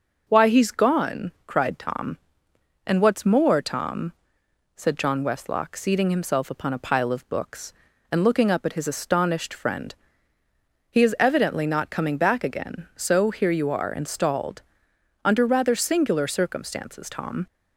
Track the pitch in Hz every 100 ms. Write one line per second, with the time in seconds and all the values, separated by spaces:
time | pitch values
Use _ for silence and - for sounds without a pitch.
0 | _ _ _ 220 220 240 226 - 226 302
1 | 165 - 180 _ - - 131 - - -
2 | 135 165 _ _ _ _ _ _ - 190
3 | 214 202 196 233 320 156 - 127 78 55
4 | 170 - _ _ _ _ _ - - 147
5 | 143 139 135 123 - - - - - 190
6 | 190 180 170 135 135 - 143 131 - 131
7 | 123 123 _ 95 - - - _ _ _
8 | _ 170 202 247 220 175 160 - 147 -
9 | - 175 180 165 - - 117 92 - -
10 | _ _ _ _ _ _ _ _ _ 233
11 | 233 208 254 302 185 160 151 156 - -
12 | 156 143 175 247 143 - - - 165 -
13 | - 175 214 - 185 170 143 143 - -
14 | 147 - 160 139 - - _ _ _ _
15 | _ _ 196 214 240 254 254 240 - 339
16 | 294 160 143 - 180 - - - - -
17 | - - - - 180 _ _